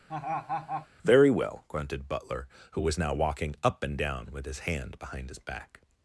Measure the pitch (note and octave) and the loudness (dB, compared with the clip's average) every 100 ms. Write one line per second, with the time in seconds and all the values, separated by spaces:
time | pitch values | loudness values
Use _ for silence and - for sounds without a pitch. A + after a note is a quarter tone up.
0 | _ D#3 D#3+ D#3 - D3+ - D3+ - - | _ -8 -4 -4 -4 -6 -4 -8 -8 -2
1 | - B2+ C#3+ A2+ G#1+ - _ D#2 C#2+ C#2 | 6 8 8 6 0 -6 _ -6 -4 -6
2 | C2+ C#2+ - B1+ B1+ - - - D#2+ D#2 | -4 -6 -4 -8 -8 -18 -8 -2 0 2
3 | D#2 C#2 D#2 D2 D2+ C#2+ B2+ - C#2 C#2+ | 0 2 0 0 -4 0 0 0 -4 -2
4 | D2 C2 A#1+ C#2+ C#2+ C#2+ - D#2 C2 - | -2 -4 -8 -10 -8 -8 -4 -4 -6 -12
5 | - C#2 B1+ - - - - - _ _ | -12 -10 -10 -12 -12 -12 -12 -20 _ _